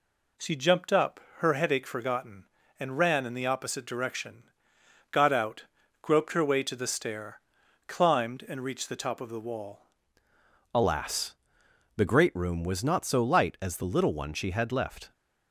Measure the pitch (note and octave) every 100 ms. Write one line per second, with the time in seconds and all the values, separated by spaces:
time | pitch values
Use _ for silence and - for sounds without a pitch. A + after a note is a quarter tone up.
0 | _ _ _ _ - D3 D3+ F3+ - F#3+
1 | C#3+ - - - E3 C#3 D#3+ C3+ - C3
2 | B2 B2 B2 G2 - _ _ _ C3+ C3+
3 | F3 D3 B2 B2 B2+ C3 B2+ C#3 A#2+ A#2+
4 | B2+ - B2 A2 _ _ _ _ _ _
5 | _ - C#3+ C3 A2 - - _ _ _
6 | - D#3 D#3 F3 D3 C3+ C3+ B2 B2 -
7 | A#2+ G#2+ G#2+ - _ _ _ _ - -
8 | F3 C#3 A#2 C3 - C3+ B2+ B2+ - B2+
9 | C3+ A2+ A#2+ A2+ A2+ A2+ G2+ G#2 _ _
10 | _ _ _ _ _ _ _ A#2+ G#2 D2
11 | - - - _ _ _ _ _ _ -
12 | G2 B2 F3 F2+ F2 E2+ E2+ F#2 B2+ F3
13 | - C3 A#2+ E3+ F#2 - F#2 - F#2 C#3
14 | F3+ D2+ C#2+ D2+ G2 G2 A#2 B2+ E2 -
15 | - _ _ _ _